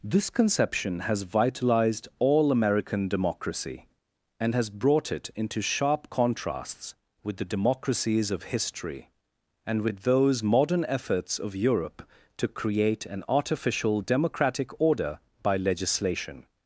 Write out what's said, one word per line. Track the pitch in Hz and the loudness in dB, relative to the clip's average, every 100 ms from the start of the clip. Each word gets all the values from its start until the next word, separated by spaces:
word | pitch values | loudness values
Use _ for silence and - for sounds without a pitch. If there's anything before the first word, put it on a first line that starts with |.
This | 107 180 - | 2 0 2
conception | - 220 - 113 - 98 87 | 2 2 2 0 0 -4 -4
has | 104 104 | -2 -2
vitalized | 92 107 123 127 123 113 113 110 - _ | 0 2 2 2 2 4 4 0 -8 _
all | 131 151 147 | 4 4 4
American | 123 110 104 - 101 98 | 4 4 2 0 -2 0
democracy, | 95 92 - - 80 - - - _ _ _ _ _ | 0 0 -2 -6 -6 -8 -10 -16 _ _ _ _ _
and | 113 | 0
has | 120 107 | 0 -2
brought | 101 131 151 - | 0 2 2 0
it | 78 - | -8 -8
into | - 110 110 | -6 -4 -2
sharp | - - 143 147 - | -4 -2 0 -2 -2
contrasts | - 120 117 - 67 - - - - _ _ | 0 2 0 -4 -6 -8 -14 -16 -18 _ _
with | 104 98 | -8 -6
the | |
democracies | 92 104 110 131 - 120 113 110 101 | -4 0 0 0 -2 -2 0 0 0
of | 92 | -4
history, | - 117 - - 87 69 - _ _ _ _ _ - | -4 -4 -4 -6 -8 -10 -14 _ _ _ _ _ -4
and | 110 | -2
with | 107 98 | -2 -2
those | 127 131 139 127 | 2 4 4 2
modern | 107 117 147 175 | 4 4 4 0
efforts | 165 - - 92 - - | 0 -4 -2 -2 -2 -8
of | 104 | -6
Europe | 98 120 110 85 - - - _ - | -2 0 0 -2 -10 -20 -20 _ -6
to | 120 | -6
create | - 110 104 107 110 | -4 -2 2 2 0
an | - 95 - | -6 -10 -2
artificial | 139 - 156 127 - 113 107 | -2 0 -2 -2 0 0 0
democratic | 95 127 160 - 135 123 127 - | 0 0 0 0 0 0 -8 0
order | 160 127 76 76 _ _ | 2 2 -2 -6 _ _
by | 104 98 | 0 2
legislation. | 95 87 92 - 98 87 - 67 - _ | 2 0 -2 -2 -2 -2 -8 -14 -20 _